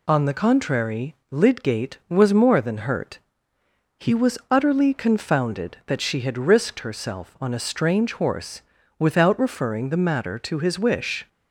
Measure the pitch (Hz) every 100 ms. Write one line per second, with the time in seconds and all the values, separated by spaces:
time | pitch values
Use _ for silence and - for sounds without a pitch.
0 | - 151 143 139 220 269 - 127 113 110
1 | 135 _ _ 135 220 262 139 110 127 -
2 | _ 175 208 208 247 180 117 107 110 117
3 | - - _ _ _ _ _ _ _ _
4 | - 233 247 - _ 262 294 277 277 262
5 | 233 214 - 143 120 95 87 - - 135
6 | - 143 127 123 135 226 - - 117 107
7 | - 92 87 _ 127 120 - - 165 196
8 | 226 - 156 87 - - _ _ _ _
9 | 156 180 170 214 262 - 123 107 131 170
10 | 180 143 90 107 - 156 175 180 233 185
11 | - - - _ _